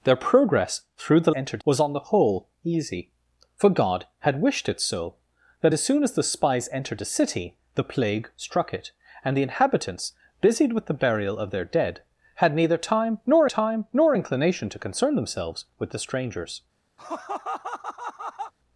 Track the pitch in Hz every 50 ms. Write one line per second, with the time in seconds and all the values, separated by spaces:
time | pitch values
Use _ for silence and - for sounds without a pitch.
0 | _ 135 131 - - - - 262 285 202 143 107 90 - - - _ _ _ -
1 | - - 151 170 165 170 156 139 135 - - 107 - 156 139 127 151 143 143 139
2 | - - - 202 156 110 98 90 - _ _ _ _ 170 170 165 143 - 92 90
3 | - _ _ _ _ _ _ _ _ _ _ _ - 202 180 - 120 92 90 90
4 | - _ _ _ - 147 131 139 196 277 262 - - - 101 - - - 113 90
5 | 82 87 - _ _ _ _ _ _ _ _ _ - 160 156 151 - - 269 294
6 | 285 - - 160 143 - - - - 143 127 123 120 - - 135 135 - 120 107
7 | - - - - 302 - - 104 87 87 _ _ _ _ _ - 131 - - 139
8 | 120 104 104 110 113 - _ - - - - 175 165 - - - - - _ _
9 | _ - - - - 131 139 135 139 131 - - 254 262 - - - - 90 -
10 | - - _ _ _ _ _ _ - 202 226 - 311 247 233 220 - - 160 131
11 | 139 123 110 107 101 98 104 101 107 98 101 95 87 - - 165 131 90 87 -
12 | _ _ _ _ _ _ _ - 180 165 147 160 165 160 170 160 - - 220 220
13 | 226 226 220 - _ 240 294 330 311 262 - - 214 220 226 226 208 _ - 262
14 | 320 320 269 202 143 - 135 127 147 175 180 - 117 101 - - - 101 95 -
15 | 247 285 302 185 110 - - - 85 82 82 - - _ _ _ 113 - - 110
16 | - - - 131 131 120 95 90 82 - - - _ _ _ _ _ _ _ _
17 | - - 330 - - - 403 415 - - 381 - - 523 466 - - - - -
18 | 480 466 - - 415 - - - - - _ _ _ _ _